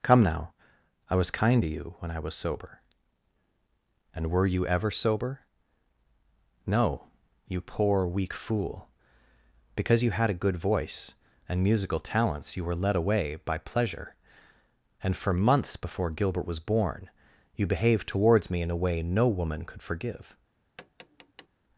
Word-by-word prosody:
"Come 125 -2 +8
now, 80 -5 -2 0.6
I - - +1
was 90 -1 +4
kind 115 +5 +4
to 95 - +1
you 80 +3 -8
when 85 - -7
I 80 -1 -5
was - - -4
sober." - - -1 1.4
"And 80 0 -4
were 95 +1 +3
you 90 -1 +1
ever 90 +5 +1
sober? 120 +5 0 1.2
No; - - +1 0.4
you 90 -1 -3
poor, 100 0 +1
weak 95 +1 -3
fool. 110 -3 -5 0.8
Because 115 +1 +3
you 120 - +3
had 115 0 +2
a 95 -1 -4
good 95 -2 +2
voice 85 - -1 0.3
and 90 +1 -1
musical 100 -1 +2
talents 75 -1 -1
you 90 - -4
were 85 0 -2
led 100 +3 +1
away 85 -4 0
by 80 -2 -3
pleasure, 115 -1 -3 0.9
and 95 -1 -1
for 95 - -1
months 120 +9 +3
before 90 -2 -4
Gilbert 90 +2 -1
was 85 -2 -5
born 105 +1 -1 0.5
you - - 0
behaved 115 -3 +2
towards 105 -2 +5
me 85 -1 -1
in 85 - -3
a 85 - -1
way 85 -1 0
no 100 +9 +3
woman 85 -8 -2
could - - -15
forgive. - - -8
95 Hz, 150 wpm, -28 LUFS, 85-110 Hz, 1.4 s, Come